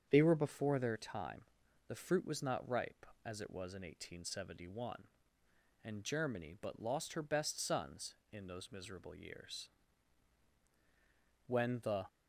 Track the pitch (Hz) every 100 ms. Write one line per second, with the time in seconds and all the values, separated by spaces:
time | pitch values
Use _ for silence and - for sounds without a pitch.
0 | _ 143 160 160 147 - 143 135 123 110
1 | - 110 73 53 - _ _ _ _ 120
2 | - 180 - 147 139 120 - 120 - -
3 | - - 117 107 104 90 90 98 90 -
4 | - 85 85 101 92 - 87 101 120 -
5 | - _ _ _ _ _ _ _ 113 107
6 | 101 147 156 98 78 90 104 - 110 143
7 | - 170 151 151 151 - - 156 69 76
8 | - - _ 107 95 90 - 98 92 92
9 | 87 87 85 - - - - _ _ _
10 | _ _ _ _ _ _ _ _ _ _
11 | _ _ _ _ - 120 120 123 113 101
12 | 92 _